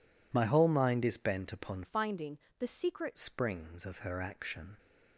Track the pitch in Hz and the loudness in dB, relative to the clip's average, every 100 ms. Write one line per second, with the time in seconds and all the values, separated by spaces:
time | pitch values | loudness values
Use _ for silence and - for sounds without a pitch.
0 | _ _ _ 123 110 147 165 147 127 120 | _ _ _ 2 6 6 6 6 4 4
1 | 117 - 113 95 92 - - 95 90 214 | 2 0 0 -2 -4 -8 -6 -6 -4 -2
2 | 214 190 151 151 _ _ 247 - 349 - | -2 -4 -6 -8 _ _ -6 -2 -4 -2
3 | 330 - - - 120 90 80 85 95 - | -6 -4 -6 0 -2 -2 -8 -10 -10 -8
4 | 95 90 92 - - - 82 107 - _ | -6 -4 -4 -6 -8 -8 -12 -16 -20 _
5 | _ | _